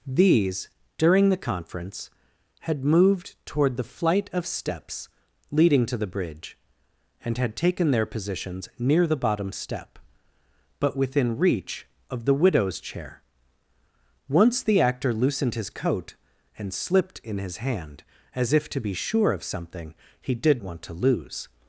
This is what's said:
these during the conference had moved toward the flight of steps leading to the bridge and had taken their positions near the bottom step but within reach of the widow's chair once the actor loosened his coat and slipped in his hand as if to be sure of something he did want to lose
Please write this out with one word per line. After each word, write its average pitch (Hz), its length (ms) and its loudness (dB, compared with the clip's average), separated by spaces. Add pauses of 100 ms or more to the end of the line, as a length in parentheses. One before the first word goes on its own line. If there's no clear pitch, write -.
these 131 640 2 (280)
during 190 320 4
the 190 80 2
conference 90 720 -6 (520)
had 147 220 -4
moved 175 520 4 (100)
toward 139 320 0
the 123 60 -4
flight 180 500 -2
of 175 140 -2
steps - 640 -8 (420)
leading 147 340 4
to 120 120 -4
the 104 100 -2
bridge 85 500 -8 (680)
and 117 140 -2
had 120 180 -2
taken 175 360 2
their 113 160 2
positions 95 600 -6 (100)
near 147 260 2
the 151 120 -2
bottom 107 340 -2
step - 480 -10 (800)
but 139 180 -2
within 131 400 0
reach 143 500 0 (220)
of 120 160 -8
the 139 80 4
widow's 139 460 2
chair - 420 -12 (1040)
once 202 360 4
the 202 180 4
actor 127 320 0
loosened 127 400 0
his 110 160 -6
coat 120 460 -4 (420)
and 98 160 -6
slipped - 500 -2
in 107 140 -6
his 98 200 -6
hand 87 460 -6 (320)
as 123 180 0
if 151 160 0
to 131 120 -4
be 104 120 -4
sure 202 380 0
of 92 120 -4
something 85 500 -8 (260)
he - 140 -4
did 123 300 2
want 87 200 -10
to - 100 -12
lose 98 580 -2 (180)